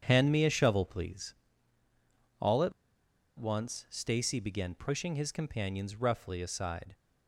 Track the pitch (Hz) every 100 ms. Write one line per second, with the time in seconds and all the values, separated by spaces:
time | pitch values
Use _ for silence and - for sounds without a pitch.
0 | - 127 139 151 156 - 131 101 90 92
1 | 85 90 - _ _ _ _ _ _ _
2 | _ _ _ _ 101 120 185 - _ _
3 | _ _ _ - 110 107 117 - - -
4 | - 120 120 127 104 95 90 87 - 143
5 | 175 147 147 - 151 113 98 98 98 104
6 | 120 110 - 90 87 - 90 85 92 -
7 | _ _